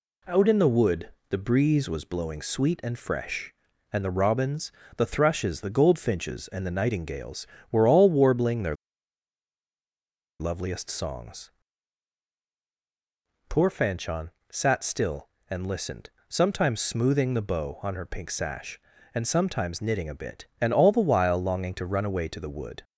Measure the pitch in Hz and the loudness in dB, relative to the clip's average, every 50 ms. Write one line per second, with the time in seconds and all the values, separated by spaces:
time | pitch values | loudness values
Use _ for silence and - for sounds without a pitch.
0 | _ _ _ _ _ - 175 190 202 220 220 208 180 139 113 120 113 98 87 82 | _ _ _ _ _ 2 4 4 6 6 6 6 4 4 6 6 4 4 2 0
1 | - - - _ _ _ - 95 98 110 120 135 143 151 151 147 131 - 80 76 | -4 -12 -16 _ _ _ -6 -4 0 2 2 4 4 4 2 2 0 -2 -4 -6
2 | - _ 87 87 85 80 80 76 - - - - 131 156 175 - - 120 120 - | -4 _ -4 -4 -4 -4 -6 -8 -8 -6 -2 0 0 0 0 -2 -4 -8 -8 -8
3 | - - 82 67 - - - - - - _ _ _ _ _ _ _ _ - 104 | -4 -4 -4 -4 -4 -8 -8 -10 -10 -14 _ _ _ _ _ _ _ _ -4 -2
4 | 95 95 90 95 95 104 113 123 131 135 143 156 - - _ _ - - - - | -2 0 0 2 2 2 2 2 0 -2 -4 -6 -8 -12 _ _ -20 -20 -2 -2
5 | 117 - - - 147 156 160 - - 98 78 - - 98 110 131 147 170 175 - | -2 -2 2 2 2 2 2 0 -2 -4 -4 -4 -6 -2 2 4 4 4 4 2
6 | - 123 101 85 - - 64 58 - - - 95 95 90 87 95 101 120 110 90 | 0 -2 -2 -2 -4 -8 -8 -10 -10 -10 -8 -6 -4 -2 -2 0 0 0 0 -2
7 | 80 73 71 69 58 58 67 - - _ - - - _ - 110 110 117 143 180 | -4 -6 -8 -8 -8 -10 -12 -12 -14 _ -20 -20 -12 _ 2 4 6 8 8 8
8 | 202 196 160 139 135 131 127 120 120 117 120 117 101 82 76 - _ _ _ _ | 8 8 6 6 6 6 6 4 2 0 0 0 -2 -2 -4 -4 _ _ _ _
9 | _ _ _ _ _ _ _ _ _ _ _ _ _ _ _ _ _ _ _ _ | _ _ _ _ _ _ _ _ _ _ _ _ _ _ _ _ _ _ _ _
10 | _ _ _ _ _ _ _ _ 78 85 87 92 92 95 90 - - - - - | _ _ _ _ _ _ _ _ -4 -4 -4 -4 -4 -6 -6 -6 -8 -8 -8 -6
11 | 92 76 67 60 58 57 - - - - _ _ _ _ _ _ _ _ _ _ | -6 -6 -6 -8 -12 -14 -16 -18 -18 -20 _ _ _ _ _ _ _ _ _ _
12 | _ _ _ _ _ _ _ _ _ _ _ _ _ _ _ _ _ _ _ _ | _ _ _ _ _ _ _ _ _ _ _ _ _ _ _ _ _ _ _ _
13 | _ _ _ _ _ _ _ _ _ _ - 151 170 190 - - 127 104 92 85 | _ _ _ _ _ _ _ _ _ _ 0 0 0 0 0 -2 -4 -2 -2 -6
14 | - - 82 80 80 82 _ _ _ _ - - - 139 131 - - - - - | -6 -6 -6 -6 -8 -10 _ _ _ _ -10 0 2 2 2 2 -2 -6 -2 -2
15 | 117 87 73 69 - _ _ _ _ _ 95 90 92 95 95 87 - - 67 55 | -2 -2 -2 -6 -10 _ _ _ _ _ -8 -6 -4 -4 -6 -6 -6 -10 -10 -12
16 | - - _ _ _ _ - - 170 202 196 - 185 139 117 - - - - 117 | -16 -20 _ _ _ _ 2 2 2 2 2 0 0 0 0 -2 -4 -4 -2 0
17 | 117 135 139 143 131 127 127 117 107 - 92 80 76 71 - - - 101 95 92 | 2 2 2 2 0 0 -2 -4 -2 -2 -2 -2 -2 -6 -8 -8 -8 -6 -6 -6
18 | 87 - - - 85 80 - - 90 76 67 - - - - _ _ _ _ _ | -8 -8 -8 -8 -8 -8 -6 -6 -4 -6 -6 -8 -12 -14 -16 _ _ _ _ _
19 | - _ _ 120 117 - - 165 190 185 - - 92 87 85 - 104 110 110 98 | -20 _ _ -6 -4 0 0 0 0 0 -2 -4 -4 -4 -4 -4 -2 -2 -2 -2
20 | 82 76 73 - 69 60 - - - _ _ _ 120 117 113 120 156 202 208 240 | -4 -6 -8 -8 -10 -12 -12 -14 -20 _ _ _ -2 2 4 6 6 6 6 4
21 | 208 156 123 95 92 90 87 92 90 92 92 92 92 90 92 - 92 90 98 98 | 2 2 4 4 4 2 2 0 0 -2 -2 -2 -4 -6 -6 -6 -4 -2 -2 -2
22 | 104 104 95 90 82 82 - - 80 76 71 73 65 57 - - - _ _ | -2 -2 -2 -2 -4 -4 -6 -8 -10 -8 -8 -8 -8 -10 -12 -14 -18 _ _